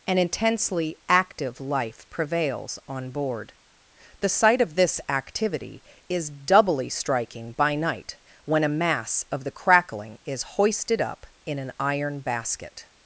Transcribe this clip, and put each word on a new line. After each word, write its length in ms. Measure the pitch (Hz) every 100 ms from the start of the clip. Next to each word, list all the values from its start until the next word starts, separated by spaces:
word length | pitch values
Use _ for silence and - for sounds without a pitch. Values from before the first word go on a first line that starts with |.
| -
An 100 | 185
intensely 800 | 175 - 226 226 - 180 160 165 -
active 540 | 180 185 - 131 120
life 480 | 135 139 117 - -
prevails 720 | - 147 165 151 113 104 - -
on 240 | 131 127
board. 420 | 139 139 117 104 - _ _ _ _ - -
The 100 | 196
sight 320 | - 220 233
of 140 | 196
this 240 | 156 180 - -
activity 760 | 135 - - 220 165 110 110 - - _
is 200 | 180 156
doubly 600 | 143 139 190 196 143 120
striking 640 | - - 127 113 117 113
by 220 | 113 147
night 440 | 147 160 110 - - _ -
when 180 | - 156
a 60 | 151
mass 560 | 151 170 139 113 - -
of 120 | 143
the 80 | 131
crackling 680 | - - 180 - 107 110 107
is 180 | - 131
hoisted 580 | - - 202 202 - 220
up 260 | 117 - - _
in 140 | - 139
an 120 | 131 -
iron 420 | 139 143 147 143
basket. 640 | 135 120 113 - - - - _